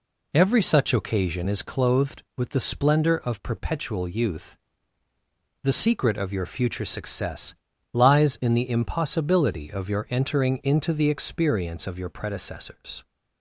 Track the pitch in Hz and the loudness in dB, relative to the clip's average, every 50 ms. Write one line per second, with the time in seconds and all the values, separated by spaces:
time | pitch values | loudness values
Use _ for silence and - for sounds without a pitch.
0 | _ _ _ _ _ _ - 151 180 196 233 233 185 - - 147 - - - 107 | _ _ _ _ _ _ 4 4 4 6 4 2 4 6 4 4 4 4 0 0
1 | - - 110 104 95 87 80 90 87 95 104 - - - - 135 127 123 123 131 | 0 0 0 0 2 0 0 -2 0 0 -2 -2 -4 -4 -2 0 2 2 4 2
2 | 139 139 - - _ _ _ - 123 - - 147 - - - - 139 147 151 156 | 0 -2 -6 -16 _ _ _ -6 -6 -2 -2 0 0 0 -2 0 2 2 2 4
3 | 151 165 165 - - 123 117 - - - 113 - - - 160 151 - - 117 92 | 4 2 0 0 -2 -6 -6 -4 -4 -6 -6 -4 -2 -4 -4 -4 -4 -4 -4 -4
4 | 90 90 90 110 117 104 82 76 - - - _ _ _ _ _ _ _ _ _ | -4 -2 -2 0 0 0 0 -4 -10 -14 -20 _ _ _ _ _ _ _ _ _
5 | _ _ _ _ _ _ _ _ _ _ _ _ - 135 131 - - 226 240 - | _ _ _ _ _ _ _ _ _ _ _ _ 0 0 2 4 2 2 2 2
6 | - 117 101 - 101 95 98 95 90 - - - 123 120 - - 110 - - - | 2 0 0 0 -4 -4 -2 -4 -4 -4 -2 -2 -2 -2 0 -2 -4 -4 -4 -4
7 | 80 - - - 104 87 - - - - - _ _ _ _ _ _ _ - 120 | -4 -4 -4 -2 -4 -4 -4 -4 -6 -6 -8 _ _ _ _ _ _ _ 2 4
8 | 123 135 143 147 151 147 - - 127 120 117 120 123 - 120 117 120 - - 165 | 6 6 6 6 4 2 0 0 0 2 2 2 0 0 -2 -2 -2 -2 -2 -2
9 | 160 - - 165 147 147 185 180 151 110 - 80 73 - - 98 95 95 101 101 | -2 0 0 -2 0 2 2 2 2 0 -2 -4 -10 -6 -6 -6 -4 -2 -4 -4
10 | 110 - 123 127 135 - - 143 131 131 131 127 - 139 143 156 - - 160 151 | -4 -2 -2 -2 0 0 0 0 0 0 -2 0 0 2 2 2 2 0 0 2
11 | 151 147 147 - - - - - 165 156 123 98 87 85 82 80 - 98 90 90 | 0 0 0 -2 -4 -6 -2 0 0 2 2 0 -2 -4 -4 -6 -6 -6 -6 -6
12 | 90 90 _ - - 107 101 - - - - 69 - - - _ _ - - - | -8 -8 _ -6 -6 -4 -4 -4 -6 -6 -6 -8 -10 -12 -12 _ _ -12 -12 -12
13 | - _ _ _ _ _ _ _ | -14 _ _ _ _ _ _ _